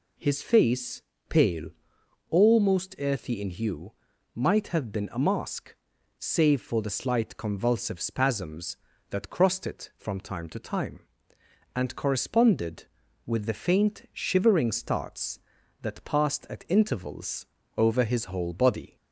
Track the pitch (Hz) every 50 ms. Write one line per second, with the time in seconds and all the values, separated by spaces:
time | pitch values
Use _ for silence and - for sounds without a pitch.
0 | _ _ _ _ - 143 143 - - - - 220 160 113 127 131 - - - -
1 | _ _ _ _ _ _ - 160 131 95 85 80 76 85 - _ _ _ _ _
2 | _ _ _ _ _ _ 160 175 208 220 233 226 208 196 190 185 - - - -
3 | 143 143 139 135 - - 117 98 101 95 87 87 113 107 87 73 82 104 _ _
4 | _ _ _ _ _ _ _ 117 127 160 202 220 208 - - 160 131 110 104 107
5 | 101 - - 120 143 175 208 151 85 - - - _ - - _ _ _ _ _
6 | _ _ _ _ - - - - 160 151 147 131 - - 120 113 104 107 - -
7 | - 131 123 120 110 _ - - - 107 104 95 113 120 120 113 - - 95 -
8 | - - _ - 131 139 120 98 90 78 78 80 87 - - _ _ _ _ _
9 | _ _ - 101 - - - - 185 185 - - - - 76 - - - _ _
10 | - 110 95 95 - - 101 85 85 78 - - - - - 190 143 90 76 -
11 | _ _ _ _ _ _ _ _ _ _ _ _ _ _ _ 127 127 120 - -
12 | - 139 139 131 - - - 226 247 240 180 110 87 82 82 - - _ _ _
13 | _ _ _ _ _ - 113 113 104 107 104 - - - 175 196 208 208 208 -
14 | - _ _ - - - - 185 190 233 202 165 123 113 104 - - - 120 82
15 | - - _ - - - - _ _ _ _ _ _ _ _ _ 131 110 - -
16 | _ - - 147 151 143 - - - - 120 - - - 170 214 208 - 127 95
17 | 90 76 - - - - - - - _ _ _ _ _ _ - 113 113 110 127
18 | 120 107 123 117 - - 95 92 87 87 87 92 127 127 107 113 71 - _ _
19 | _ _